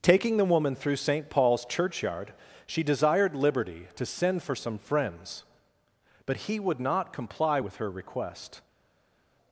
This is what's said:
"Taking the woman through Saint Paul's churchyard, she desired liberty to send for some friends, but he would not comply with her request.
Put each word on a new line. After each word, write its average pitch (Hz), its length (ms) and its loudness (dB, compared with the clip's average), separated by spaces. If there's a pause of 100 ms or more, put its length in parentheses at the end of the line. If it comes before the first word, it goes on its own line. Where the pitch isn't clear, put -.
"Taking 202 360 4
the 202 80 4
woman 156 300 2
through 143 200 -2
Saint 147 340 -2
Paul's 123 360 4
churchyard, 104 680 -4 (320)
she - 180 -4
desired 151 520 2
liberty 120 600 0
to 127 100 -4
send 180 360 -2
for 135 140 -2
some 113 220 -6
friends, 101 680 -4 (840)
but 131 120 -2
he 214 220 -4
would 180 200 -2
not 151 340 -2
comply 147 460 0
with 101 200 -4
her 107 140 -4
request. - 720 -10 (920)